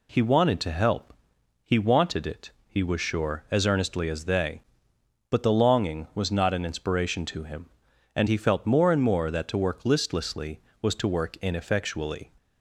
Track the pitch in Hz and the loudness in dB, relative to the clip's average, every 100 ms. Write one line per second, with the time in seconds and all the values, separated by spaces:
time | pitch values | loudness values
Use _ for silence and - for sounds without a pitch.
0 | _ - 113 139 175 90 - 80 117 - | _ 0 4 4 4 0 -4 0 0 0
1 | - - _ _ _ _ _ 117 104 127 | -6 -20 _ _ _ _ _ 2 4 2
2 | 175 - 80 - - _ _ 101 87 85 | 2 -2 -6 -10 -18 _ _ -4 -2 -2
3 | - 85 78 78 - 104 101 98 90 90 | -2 -4 -4 -6 -2 0 2 2 0 -2
4 | 80 78 80 92 78 78 _ _ _ _ | -4 -4 -2 -2 -2 -8 _ _ _ _
5 | _ _ _ 123 113 110 120 127 92 78 | _ _ _ 0 2 4 4 4 0 -6
6 | 80 - 95 101 92 92 85 80 - 90 | -8 -6 -2 2 2 0 -4 -4 -2 -2
7 | 90 - 80 - 78 76 85 _ _ _ | -2 -4 -6 -8 -10 -12 -14 _ _ _
8 | _ - 107 107 - 95 107 139 175 160 | _ -2 0 2 2 0 2 2 4 2
9 | 123 90 80 80 - 101 95 - 113 151 | 2 2 0 -4 -4 -2 -2 -2 0 0
10 | - 85 - - 78 78 _ _ 107 - | 0 -4 -4 -8 -8 -10 _ _ -4 -2
11 | 107 87 80 - 95 85 - 104 - 78 | -2 -2 -4 -4 -4 -4 -2 -4 -2 -6
12 | 76 76 - _ _ _ | -6 -8 -12 _ _ _